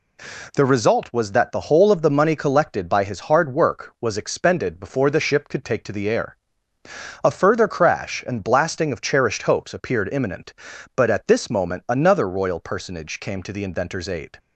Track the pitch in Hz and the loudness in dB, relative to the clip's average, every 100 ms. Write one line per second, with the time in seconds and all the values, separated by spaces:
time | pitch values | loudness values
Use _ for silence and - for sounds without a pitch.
0 | _ _ - - - - 135 131 131 233 | _ _ -20 -18 -6 0 2 4 4 2
1 | - 120 104 110 - 104 92 151 208 190 | 0 -4 0 0 0 -4 2 4 6 4
2 | 156 143 156 151 147 135 156 107 87 101 | 2 2 2 0 0 0 0 -6 0 0
3 | 98 98 - 156 156 127 127 - - _ | 0 -8 0 2 2 0 0 0 -16 _
4 | 117 104 - - 170 175 95 82 98 131 | -6 -6 -8 -2 0 0 -4 -6 -8 0
5 | 143 147 - 143 _ 147 - 113 - 104 | 0 0 0 -2 _ -10 -4 -6 -6 -6
6 | 104 110 80 _ _ _ _ _ - - | -2 -2 -4 _ _ _ _ _ -20 -18
7 | - - 147 - 185 233 214 - 165 76 | -16 0 0 4 4 4 2 4 4 4
8 | - - - 123 101 127 160 - 156 120 | -4 -10 -6 -6 2 2 2 -2 -4 -2
9 | - 143 120 - - 123 - 98 - 120 | 0 2 2 0 0 0 -2 -14 -4 -2
10 | 95 139 113 - - _ - - - - | -2 -4 -4 -6 -14 _ -20 -20 -8 0
11 | 117 101 - 247 - 107 90 90 - 123 | 2 2 2 2 2 -2 -2 -6 -2 2
12 | 170 196 101 95 95 82 - 98 - 87 | 4 2 0 -2 -2 -4 -6 -10 -8 -12
13 | 78 - - 98 90 101 98 87 87 95 | -12 -12 -10 -10 -8 -8 -6 -6 -6 -6
14 | 87 87 - - _ | -6 -8 -10 -20 _